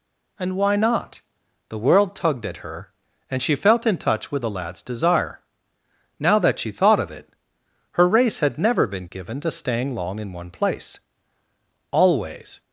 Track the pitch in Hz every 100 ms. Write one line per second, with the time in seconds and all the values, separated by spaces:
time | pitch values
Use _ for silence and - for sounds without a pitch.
0 | _ _ _ _ 185 185 202 202 220 233
1 | - - _ _ _ _ _ 110 120 180
2 | 202 - 170 131 101 85 78 82 - _
3 | _ _ _ 131 - 143 202 233 233 180
4 | - 110 - 143 113 98 85 90 - 117
5 | 165 165 82 - _ _ _ _ _ _
6 | _ _ 151 208 175 120 113 - 196 190
7 | 87 76 - _ _ _ _ _ _ -
8 | 180 220 254 - 147 123 202 214 117 95
9 | 90 95 92 127 165 - - 117 135 117
10 | 87 104 104 87 87 - 202 131 - -
11 | _ _ _ _ _ _ _ _ _ 147
12 | 185 139 82 78 - - _